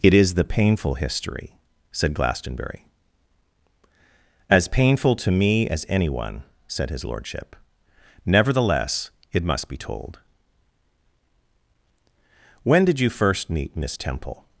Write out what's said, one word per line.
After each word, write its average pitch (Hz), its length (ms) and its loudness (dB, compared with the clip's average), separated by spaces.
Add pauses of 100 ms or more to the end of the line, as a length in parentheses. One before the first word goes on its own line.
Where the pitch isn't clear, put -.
'It 92 100 8
is 95 200 4
the 87 100 0
painful 104 520 0
history,' - 580 -8 (380)
said 76 220 -2
Glastonbury. - 720 -6 (1600)
'As 92 180 4
painful 131 500 2
to - 140 -2
me 104 360 2
as 80 200 -6
anyone,' 62 560 -2 (240)
said - 220 -6
his 69 160 -8
lordship; - 500 -10 (720)
'nevertheless, 104 840 2 (200)
it 90 120 0
must 80 240 -4
be 67 100 -12
told. - 420 -12 (2500)
When 170 220 6
did 160 140 2
you 123 100 2
first - 400 0
meet 73 280 -4
Miss 71 200 -6
Temple? - 480 -10 (160)